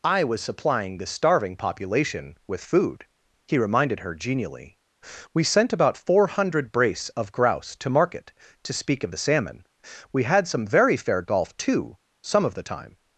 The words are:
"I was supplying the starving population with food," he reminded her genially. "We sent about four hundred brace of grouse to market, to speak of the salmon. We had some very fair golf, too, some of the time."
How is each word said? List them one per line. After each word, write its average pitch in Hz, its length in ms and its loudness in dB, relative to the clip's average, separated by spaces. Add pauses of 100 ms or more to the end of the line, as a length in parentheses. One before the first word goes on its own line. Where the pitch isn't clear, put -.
"I 180 200 2
was 117 180 -2
supplying 104 560 -2
the 92 80 -8
starving 120 500 2
population 92 800 -2 (120)
with 95 160 -6
food," 156 420 0 (420)
he 151 120 2
reminded 113 400 2
her 87 160 -8
genially. 78 640 -6 (520)
"We 165 120 2
sent 208 300 2
about 165 220 2
four 196 300 4
hundred 160 460 -2
brace 117 380 0
of 107 220 -6
grouse 117 440 0
to - 160 -6
market, 165 420 0 (300)
to - 100 -10
speak - 300 -2
of 87 100 -6
the 82 60 -10
salmon. 104 480 -2 (480)
We 135 100 2
had 185 240 2
some 117 180 -4
very 175 300 4
fair 98 260 -2
golf, 90 360 -2
too, 117 400 -2 (260)
some 208 220 2
of 107 100 -2
the 95 80 -10
time." 71 340 -12 (200)